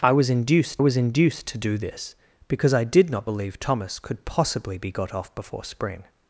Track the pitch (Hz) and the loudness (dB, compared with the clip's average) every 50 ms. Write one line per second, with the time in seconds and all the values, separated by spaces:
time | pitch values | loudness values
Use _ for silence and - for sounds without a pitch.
0 | - 127 135 143 135 123 123 123 117 123 - 127 120 - - - 139 143 123 127 | 6 6 6 4 4 4 2 0 2 4 4 4 4 0 0 2 2 4 4 4
1 | 123 120 113 147 170 160 - - - - - 113 104 107 104 104 107 85 - - | 0 2 4 4 4 4 2 -2 -12 -10 -10 -4 -2 -2 -2 -2 -4 -6 -8 -10
2 | - - - _ _ _ _ _ _ _ 139 - - 139 135 120 117 117 - 180 | -16 -16 -16 _ _ _ _ _ _ _ -2 2 2 2 4 2 0 4 4 4
3 | 190 165 127 98 98 - 107 101 101 98 - - - - 135 113 98 92 - - | 4 4 0 -6 -4 -4 -4 -4 -4 -6 -8 -6 -4 -2 -2 -2 -4 -8 -10 -12
4 | - - - - _ - - - 156 - - 123 - 101 92 92 - 98 - - | -8 -10 -10 -8 _ -4 -2 0 0 0 -2 -6 -6 -6 -8 -6 -8 -6 -4 -6
5 | - - - 95 90 - _ 104 101 - - 101 - - - _ - 98 90 85 | -6 -4 -6 -8 -8 -8 _ -14 -12 -10 -12 -12 -12 -12 -10 _ -8 -8 -8 -10
6 | 90 _ _ _ _ | -16 _ _ _ _